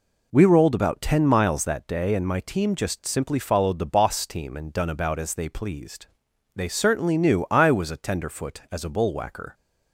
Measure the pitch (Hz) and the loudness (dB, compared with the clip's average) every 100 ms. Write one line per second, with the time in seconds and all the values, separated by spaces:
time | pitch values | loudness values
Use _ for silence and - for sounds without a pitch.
0 | _ _ _ 123 190 165 160 113 95 - | _ _ _ 6 8 8 6 2 -2 -2
1 | - 156 147 117 104 73 - 69 - 85 | 0 2 4 4 4 0 -4 -6 -6 -4
2 | 90 104 90 92 - 190 208 196 104 - | -2 0 -2 -4 -4 -4 -2 -2 -4 -6
3 | - - 135 139 - 101 95 85 78 104 | -6 -4 -2 -6 0 2 2 -2 0 2
4 | 107 - - 90 69 71 78 82 85 76 | 2 0 -8 -10 -10 -10 -8 -6 -4 -4
5 | 80 80 80 - 78 - 107 73 55 - | -4 -4 -6 -8 -8 -8 -10 -10 -14 -18
6 | - _ _ _ _ - 90 - 208 226 | -20 _ _ _ _ -8 -6 0 0 0
7 | 170 160 170 95 - 123 160 117 80 80 | 0 2 2 2 2 4 4 2 -2 -8
8 | - 92 76 - 73 - _ 87 82 80 | -6 -6 -6 -10 -12 -12 _ -10 -6 -2
9 | 113 73 60 - - _ _ _ _ | -2 -2 -10 -12 -16 _ _ _ _